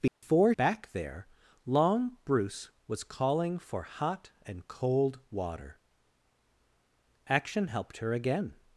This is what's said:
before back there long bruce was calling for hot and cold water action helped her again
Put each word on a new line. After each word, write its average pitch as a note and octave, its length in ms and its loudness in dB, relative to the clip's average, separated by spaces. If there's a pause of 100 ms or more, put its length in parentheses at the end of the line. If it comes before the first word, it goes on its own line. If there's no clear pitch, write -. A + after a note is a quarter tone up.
before F#3 540 4
back G#3 420 0
there D#2+ 360 -8 (360)
long F#3+ 600 2
bruce A2+ 460 0 (180)
was A2 160 -4
calling E3+ 560 -2
for F#2 240 -8
hot - 480 -6 (140)
and F#2 220 -10
cold C3 520 0 (100)
water E2 480 -6 (1500)
action C#3+ 400 0
helped G#2 300 -6
her A2+ 160 -2
again B2+ 440 -2 (180)